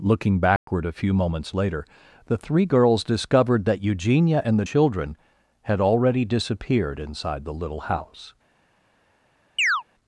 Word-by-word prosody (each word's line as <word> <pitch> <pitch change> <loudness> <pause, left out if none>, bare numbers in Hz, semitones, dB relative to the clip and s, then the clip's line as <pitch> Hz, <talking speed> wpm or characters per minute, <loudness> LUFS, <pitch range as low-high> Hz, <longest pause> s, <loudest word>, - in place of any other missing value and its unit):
Looking 100 -2 +1
backward 95 -1 +1
a 85 - -4
few 95 +4 -2
moments 85 -6 -2
later, 95 -6 -3 0.4
the 115 - -1
three 165 - +1
girls 120 - +4
discovered 120 +1 +2
that 105 -3 0
Eugenia 120 - +2
and 110 -2 +2
the 105 - 0
children 105 - 0 0.5
had 105 -2 -1
already 125 +6 +3
disappeared 105 - -2
inside 75 -1 -8
the - - -8
little 75 -1 -8
house. - - -7
100 Hz, 130 wpm, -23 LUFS, 85-120 Hz, 0.5 s, girls